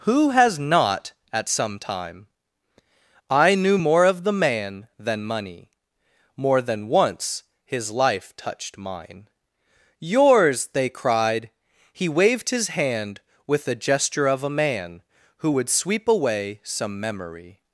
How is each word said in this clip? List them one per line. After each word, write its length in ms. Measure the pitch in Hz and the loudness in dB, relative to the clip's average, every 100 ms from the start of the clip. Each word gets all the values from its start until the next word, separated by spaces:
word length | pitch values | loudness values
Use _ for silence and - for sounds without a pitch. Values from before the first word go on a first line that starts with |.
"Who 260 | - 269 302 | 2 2 4
has 260 | 254 240 156 | 4 4 2
not, 560 | 143 165 110 95 - _ _ | 0 2 2 0 -6 _ _
at 160 | 113 104 | -6 -2
some 300 | - 113 101 | -2 -4 -6
time? 480 | - 95 85 87 101 _ _ _ _ _ _ _ _ _ _ | -8 -8 -8 -14 -20 _ _ _ _ _ _ _ _ _ _
I 240 | 135 170 | 4 4
knew 240 | 196 190 196 | 4 2 2
more 300 | 156 165 185 | 4 4 4
of 180 | 180 | 2
the 80 | 185 | -4
man 560 | 202 156 113 101 98 107 _ | 0 0 0 -6 -10 -18 _
than 280 | 107 107 107 | -6 -4 -4
money. 460 | 113 98 87 95 _ _ _ _ _ _ | -6 -8 -14 -20 _ _ _ _ _ _
More 260 | - 135 131 | -4 2 2
than 260 | 123 107 107 | 2 -4 2
once 560 | 170 139 87 - - _ _ | 2 2 -2 -8 -8 _ _
his 240 | _ 127 107 | _ -6 -4
life 480 | 113 131 98 - - | 0 0 0 -6 -12
touched 400 | - - - - | -10 -10 -14 -12
mine." 500 | 98 90 85 95 107 _ _ _ _ _ _ _ | -12 -12 -14 -20 -20 _ _ _ _ _ _ _
"Yours!" 680 | 160 240 285 240 160 123 - | -2 4 6 6 4 0 -4
they 180 | 143 127 | -2 -4
cried. 580 | - 131 113 113 113 117 _ _ _ _ | -2 0 2 0 -2 -6 _ _ _ _
He 160 | - 180 | -4 -2
waved 440 | 151 202 247 - | 4 4 2 -2
his 160 | 247 190 | -4 -4
hand 540 | 165 139 113 104 101 _ _ - | -2 -2 -2 -6 -12 _ _ -4
with 180 | 143 | -2
the 100 | - | -2
gesture 520 | 113 - 139 - - 135 | -4 0 0 0 0 0
of 160 | 135 | 0
a 80 | 143 | -2
man 500 | 143 151 113 87 87 _ _ _ _ | -2 0 -2 -8 -14 _ _ _ _
who 100 | 156 | 0
would 180 | 135 123 | 0 0
sweep 400 | - 165 214 233 | -2 -2 -2 0
away 500 | 220 131 107 101 107 | 2 2 0 -4 -10
some 360 | - - 107 101 | -10 -6 -6 -6
memory. 640 | 110 101 87 82 87 95 _ | -6 -8 -12 -14 -18 -20 _